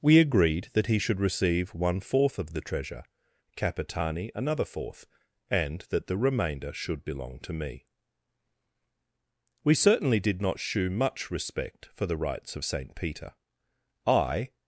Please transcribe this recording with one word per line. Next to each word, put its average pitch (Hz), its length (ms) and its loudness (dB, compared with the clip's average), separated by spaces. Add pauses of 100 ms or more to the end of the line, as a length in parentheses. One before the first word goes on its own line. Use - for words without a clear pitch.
We 151 160 8
agreed 110 560 4
that 107 140 2
he 113 100 2
should 101 220 0
receive 90 560 0
one 87 240 0
fourth 135 400 0
of 80 140 -8
the 80 80 -4
treasure, - 420 -8 (520)
Capitani 82 800 -4
another 135 320 -2
fourth, - 400 -10 (440)
and 85 400 -2
that 85 180 0
the 92 100 -2
remainder 85 560 -2
should - 320 -6
belong 65 380 -8
to 85 100 -8
me. 71 320 -6 (1800)
We 151 120 6
certainly 156 440 4
did 95 220 0
not 98 180 0
shew 92 300 -2
much 117 400 -4
respect - 640 -6
for 98 140 -4
the 82 100 -2
rights 76 380 -6
of 73 100 -6
Saint - 320 -6
Peter. - 380 -8 (760)
I 95 440 2 (160)